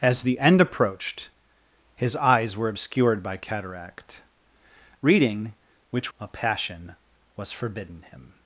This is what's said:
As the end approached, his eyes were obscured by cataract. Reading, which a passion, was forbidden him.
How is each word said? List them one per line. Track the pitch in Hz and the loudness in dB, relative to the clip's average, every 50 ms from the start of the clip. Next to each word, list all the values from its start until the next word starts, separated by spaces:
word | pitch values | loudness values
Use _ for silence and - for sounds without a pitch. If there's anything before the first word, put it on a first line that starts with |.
As | - 123 123 - - | 4 2 2 2 0
the | 127 127 - | -2 0 4
end | 135 151 185 180 | 6 6 8 8
approached, | 180 - - - 123 101 98 - - - - - - - _ _ _ _ _ _ _ _ _ _ _ _ _ | 6 4 4 2 2 2 2 -6 -10 -10 -10 -12 -16 -18 _ _ _ _ _ _ _ _ _ _ _ _ _
his | - 120 120 107 | -4 -4 -4 -2
eyes | 151 147 131 127 117 113 110 95 | 0 4 4 4 4 2 -2 -4
were | 107 113 110 | -4 -4 -4
obscured | 104 - - - - 131 123 120 110 101 | -4 -6 -10 -4 0 2 4 4 2 0
by | 92 98 95 | -2 -8 -10
cataract. | 95 - - 110 107 92 92 92 90 87 90 _ - - - - - _ _ _ _ _ _ _ _ _ _ _ _ _ _ _ _ - | -10 -8 -8 -8 -8 -8 -10 -12 -12 -14 -16 _ -20 -20 -20 -20 -20 _ _ _ _ _ _ _ _ _ _ _ _ _ _ _ _ 2
Reading, | 143 196 208 143 113 104 104 107 113 - _ _ _ _ _ _ _ | 4 6 6 4 2 0 -4 -8 -10 -12 _ _ _ _ _ _ _
which | - 123 - - - _ | -6 -6 -6 -6 -12 _
a | 107 | -16
passion, | - - - - 113 107 101 - - 90 85 87 87 87 _ _ _ _ _ _ _ _ | -14 -10 -4 -2 -2 -2 -2 -6 -10 -10 -14 -14 -16 -18 _ _ _ _ _ _ _ _
was | - 101 - - | -12 -12 -12 -8
forbidden | - 127 113 98 107 98 90 87 80 - - | -8 -8 -8 -6 -8 -12 -12 -16 -20 -20 -20
him. | - 65 64 62 _ _ _ | -20 -20 -20 -20 _ _ _